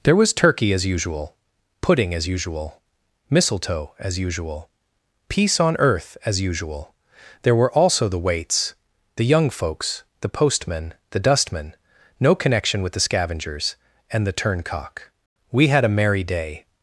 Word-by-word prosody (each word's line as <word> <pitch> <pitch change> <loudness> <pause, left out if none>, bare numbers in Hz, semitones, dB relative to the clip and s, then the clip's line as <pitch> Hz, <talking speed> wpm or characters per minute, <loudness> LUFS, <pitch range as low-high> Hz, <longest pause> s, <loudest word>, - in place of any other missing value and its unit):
There 150 - +6
was 220 +2 +5
turkey 135 - +4
as 95 -1 0
usual, 85 -5 -4 0.5
Pudding 90 - +3
as 85 -1 -3
usual, 85 -4 -6 0.5
Mistletoe 95 - +1
as 95 -2 -5
usual, 80 -4 -6 0.6
Peace 200 -2 +3
on 165 -1 +3
earth 140 -4 +1
as 105 -4 0
usual. 80 -5 -6 0.5
There 120 -1 +4
were 125 +2 +4
also 155 -7 +4
the 90 -3 -4
waits, 85 -2 0 0.4
The 115 - 0
young 155 +1 +4
folks, 80 -7 -5 0.2
The - - -4
postman, 85 - -1 0.2
The - - -3
dustman 95 - +1 0.5
(No - - +5
connection 105 - +1
with 90 0 -5
the - - -5
scavengers), 80 -6 -1 0.4
And 110 -2 0
the 100 - -2
turncock. 95 -4 -5 0.4
We 145 +6 +5
had 140 -3 +4
a 105 -2 +2
merry 105 -2 +2
day. 80 -3 -6
95 Hz, 145 wpm, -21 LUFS, 85-125 Hz, 0.6 s, There